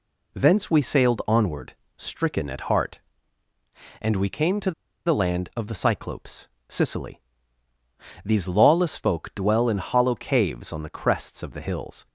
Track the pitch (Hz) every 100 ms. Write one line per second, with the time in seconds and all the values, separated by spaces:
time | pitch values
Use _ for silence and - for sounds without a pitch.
0 | _ _ _ - 135 202 - 156 135 139
1 | 123 117 - 117 101 73 64 _ _ _
2 | - - 160 - 71 65 - 101 - -
3 | _ _ _ _ _ _ _ _ - -
4 | 110 98 98 - 160 202 190 165 _ _
5 | 175 127 92 90 90 - 107 107 120 107
6 | - 60 - - - _ _ - 151 87
7 | 62 - _ _ _ _ _ _ _ _
8 | - - 101 107 90 90 127 170 175 -
9 | 107 85 - - 98 110 120 104 - 123
10 | 127 120 - 131 92 60 - 78 78 -
11 | - 98 - - - 78 95 85 - -
12 | -